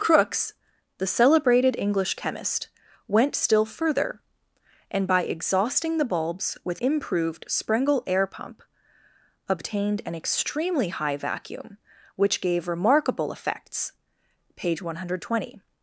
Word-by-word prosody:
Crookes, 330 -7 +4 0.4
the 190 - -2
celebrated 255 +2 +5
English 200 -2 0
chemist, - - -3 0.4
went 230 +6 +3
still 215 0 +4
further, 325 - -2 0.7
and 195 -1 -1
by 185 -1 +4
exhausting 235 - 0
the 290 -7 0
bulbs 170 +1 -2
with 175 +5 -5
improved 185 - -1
Sprengel 265 +5 +2
air 190 +1 +2
pump, 195 - -13 0.8
obtained 205 +3 -1
an 170 - -5
extremely 295 - 0
high 150 -5 -2
vacuum, 195 +8 -7 0.4
which 200 +1 +2
gave 175 -2 -1
remarkable 205 - +2
effects - - -4 0.6
(page 175 +1 -2
one 165 -2 -5
hundred 180 +1 -4
twenty). 230 +6 -4
200 Hz, 120 wpm, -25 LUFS, 175-260 Hz, 0.8 s, celebrated